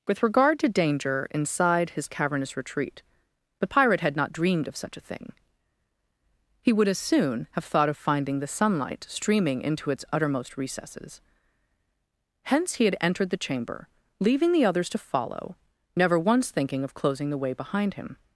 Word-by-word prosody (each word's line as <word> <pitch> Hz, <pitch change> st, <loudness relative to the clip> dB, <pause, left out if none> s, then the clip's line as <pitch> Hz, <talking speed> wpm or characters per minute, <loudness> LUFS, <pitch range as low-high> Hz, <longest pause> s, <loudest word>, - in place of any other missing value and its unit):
With 200 Hz, +3 st, -1 dB
regard 260 Hz, +7 st, +5 dB
to 305 Hz, -, +3 dB
danger 145 Hz, -, 0 dB
inside 170 Hz, +3 st, +1 dB
his 150 Hz, -, -6 dB
cavernous 145 Hz, -2 st, -3 dB
retreat, -, -, -6 dB, 0.6 s
the -, -, -1 dB
pirate 245 Hz, -, +5 dB
had 150 Hz, -3 st, 0 dB
not 145 Hz, +3 st, -1 dB
dreamed 165 Hz, -3 st, 0 dB
of -, -, -10 dB
such -, -, -9 dB
a -, -, -18 dB
thing. -, -, -12 dB, 1.3 s
He 250 Hz, -, +4 dB
would 215 Hz, -1 st, +4 dB
as 195 Hz, -2 st, +1 dB
soon 315 Hz, -, +1 dB
have 175 Hz, -, -5 dB
thought 150 Hz, -2 st, +3 dB
of 150 Hz, -, -4 dB
finding 140 Hz, -2 st, -1 dB
the 145 Hz, -, -5 dB
sunlight 175 Hz, -5 st, -1 dB
streaming 195 Hz, -, 0 dB
into 150 Hz, -1 st, -2 dB
its 135 Hz, -, -6 dB
uttermost 145 Hz, -5 st, -2 dB
recesses. 135 Hz, -1 st, -9 dB, 1.2 s
Hence 320 Hz, +7 st, +1 dB
he 240 Hz, -, +3 dB
had 195 Hz, -3 st, +2 dB
entered 180 Hz, +3 st, +1 dB
the 195 Hz, -, -2 dB
chamber, 130 Hz, -9 st, -6 dB, 0.3 s
leaving 275 Hz, -, +3 dB
the 320 Hz, -8 st, +5 dB
others 175 Hz, -3 st, +1 dB
to -, -, -3 dB
follow, -, -, -5 dB, 0.4 s
never 180 Hz, -1 st, +4 dB
once 235 Hz, +9 st, +3 dB
thinking 135 Hz, -3 st, -2 dB
of 135 Hz, -, -8 dB
closing 145 Hz, -1 st, -2 dB
the 145 Hz, -, -3 dB
way 135 Hz, -1 st, -3 dB
behind 200 Hz, +7 st, -3 dB
him. -, -, -13 dB
170 Hz, 170 wpm, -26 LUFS, 145-210 Hz, 1.3 s, regard